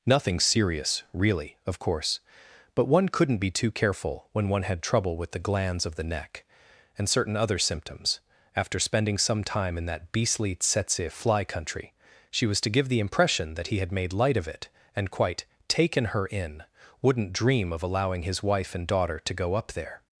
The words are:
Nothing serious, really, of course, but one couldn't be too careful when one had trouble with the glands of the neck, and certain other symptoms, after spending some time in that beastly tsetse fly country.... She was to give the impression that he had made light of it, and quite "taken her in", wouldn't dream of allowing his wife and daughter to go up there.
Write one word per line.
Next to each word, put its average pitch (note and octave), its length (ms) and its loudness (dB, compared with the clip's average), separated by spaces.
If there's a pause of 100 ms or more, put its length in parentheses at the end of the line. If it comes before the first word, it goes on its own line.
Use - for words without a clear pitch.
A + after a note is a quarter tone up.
Nothing A#2 340 4
serious, E2+ 640 2 (100)
really, F#2 440 0 (100)
of F2+ 100 -4
course, - 440 -2 (520)
but B2+ 140 2
one F3+ 200 4
couldn't C#3 300 2
be F#2+ 140 0
too - 180 0
careful F#2+ 600 -2
when G#2 180 0
one G2 140 2
had F#2 180 -2
trouble F#2+ 340 2
with E2+ 140 -6
the F2 160 -6
glands F#2+ 400 0
of E2+ 80 -6
the D#2+ 100 -6
neck, D#2+ 400 -6 (540)
and G2+ 100 0
certain G#2+ 300 0
other G#2 220 0
symptoms, - 600 -2 (360)
after F#2+ 240 0
spending G#2+ 400 2
some G#2+ 240 0
time F#2 340 -2
in E2+ 80 -4
that E2 260 -6
beastly A2+ 440 0
tsetse - 560 0
fly G#2 320 2
country.... - 500 -8 (400)
She - 140 2
was G2+ 140 0
to - 80 0
give C3 180 2
the B2 140 2
impression G2 540 2
that E2+ 120 -6
he G#2 120 0
had F#2 120 -2
made F#2 220 -2
light A#2+ 240 2
of E2+ 100 -2
it, - 220 -12 (260)
and G2 160 -2
quite F#2 340 -2 (220)
"taken D3 480 2
her G2 120 0
in", D#2 360 -6 (380)
wouldn't A#2+ 320 2
dream G#2+ 400 2
of E2 100 -2
allowing F#2 400 0
his F2+ 180 -2
wife G2+ 320 0
and F2 140 -4
daughter F2 320 0
to - 140 -6
go F2+ 200 -2
up A2 200 -4
there. - 280 -8 (180)